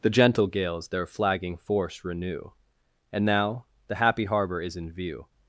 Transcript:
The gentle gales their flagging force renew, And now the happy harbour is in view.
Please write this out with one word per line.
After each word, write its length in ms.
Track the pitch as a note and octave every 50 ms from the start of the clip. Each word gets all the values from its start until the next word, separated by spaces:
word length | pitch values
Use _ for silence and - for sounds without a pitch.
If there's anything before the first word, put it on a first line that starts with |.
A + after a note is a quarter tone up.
The 80 | - A#2
gentle 380 | G#2 B2+ B2 B2 B2 - G#2
gales 400 | F2+ - G2 F#2 F2 E2+ E2+ E2+
their 180 | - F#2 F#2 F2
flagging 520 | - - - G#2+ G2 F#2+ F2 F#2 F2+ F2
force 460 | E2 _ - G#2+ G2+ F2+ F2 - - -
renew, 460 | F#2 F2 F2 F2+ F#2 E2+ - - - _ _ _ _ _ _ _ _ _ _ _ _ -
And 100 | G#2 G#2
now 420 | G#2 G2+ G2+ G#2 G#2 A#2 B2+ - _ _ _ _
the 80 | - G#2+
happy 300 | - A#2 A#2 A2+ - A2
harbour 380 | F#2+ G#2+ G#2 G2 F2+ F2+ E2+
is 120 | E2+ F2+ E2+
in 160 | F2+ E2+ E2
view. 380 | E2 F2+ F#2 E2+ D2 B1+ - _ _ _ _